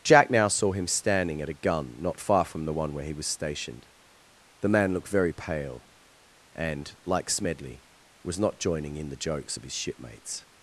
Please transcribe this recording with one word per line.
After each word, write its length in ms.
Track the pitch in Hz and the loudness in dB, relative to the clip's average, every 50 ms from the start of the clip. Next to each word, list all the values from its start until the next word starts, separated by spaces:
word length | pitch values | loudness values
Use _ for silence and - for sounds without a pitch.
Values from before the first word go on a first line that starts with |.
| _ | _
Jack 280 | - 156 143 135 - | 10 8 8 8 8
now 160 | 127 113 107 | 4 4 4
saw 240 | 101 - - 110 98 | 4 2 2 2 2
him 160 | 92 98 90 | 2 0 -2
standing 540 | 85 - - - 110 101 95 90 85 76 76 | -2 -2 0 2 2 2 2 2 0 -2 -4
at 80 | 76 73 | -6 -6
a 40 | 78 | -8
gun 420 | - - 95 85 78 69 64 60 62 | -2 0 2 2 2 -2 -6 -8 -4
not 200 | 82 90 - - | -4 -4 -4 -4
far 240 | - - 104 92 85 | 2 4 4 4 4
from 220 | - - 82 78 | 2 -4 -6 -4
the 80 | 78 78 | -4 -2
one 200 | 78 78 76 73 | -2 -2 -4 -4
where 120 | 73 71 | -6 -6
he 80 | 76 76 | -8 -8
was 140 | 73 76 | -6 -6
stationed. 600 | - - - 82 76 76 - - - 58 58 - - - - - - - - _ _ _ _ - _ _ _ | -6 -6 -4 -4 -6 -6 -6 -8 -10 -12 -16 -18 -20 -20 -20 -20 -20 -20 -20 _ _ _ _ -20 _ _ _
The 80 | - 101 | 2 4
man 240 | 107 107 101 95 90 | 4 6 4 4 0
looked 140 | 90 - | -2 -4
very 260 | - 101 98 90 85 76 | 0 2 2 2 2 0
pale, 520 | - - - 80 76 71 69 62 60 - - - - - - - _ _ _ - - - - - | -4 -6 -4 -4 -4 -4 -6 -10 -12 -16 -20 -20 -20 -20 -20 -20 _ _ _ -20 -20 -20 -18 -8
and, 400 | - 82 80 76 71 76 - - - - | -6 -4 -4 -4 -6 -8 -12 -14 -12 -4
like 240 | 87 92 87 - - | -2 -2 -2 0 -2
Smedley, 540 | - - 104 87 78 67 71 64 60 62 - _ - _ - _ _ _ - | -4 -2 -2 -2 -4 -4 -8 -14 -14 -16 -20 _ -20 _ -20 _ _ _ -8
was 160 | 87 82 92 | -8 -2 0
not 200 | 107 95 - - | 0 0 0 0
joining 360 | - 98 82 78 73 73 73 | -2 -2 -2 -2 -4 -6 -8
in 140 | 76 76 71 | -8 -8 -10
the 60 | 67 | -8
jokes 420 | 65 - 82 78 71 65 - - | -6 -4 -4 -4 -4 -6 -8 -12
of 80 | - | -10
his 100 | - 65 | -10 -10
shipmates. 720 | - - - 73 - - 62 60 55 - - - - - - _ - - | -8 -6 -6 -8 -8 -10 -14 -18 -18 -16 -12 -12 -12 -12 -14 _ -20 -20